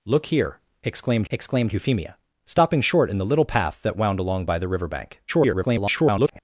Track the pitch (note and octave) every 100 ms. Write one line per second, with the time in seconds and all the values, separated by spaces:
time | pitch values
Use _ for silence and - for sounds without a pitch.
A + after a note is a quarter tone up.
0 | - C#3+ - D#3 D#2+ - _ _ B2 -
1 | - A#2 G#2 B2 - B2+ A2+ G2 - A2+
2 | D#2 - _ _ - - E3 D#3 - F3
3 | A2 G2+ F#2+ D3+ D3+ A#2 D#2+ - A2 F#2
4 | G#2+ F#2+ F#2 F#2 F2 E2+ F2+ F#2 E2+ C#2+
5 | - - - E3+ C3+ F#2 G#2+ A#2 G2 -
6 | D#3 G2+ G#2+ -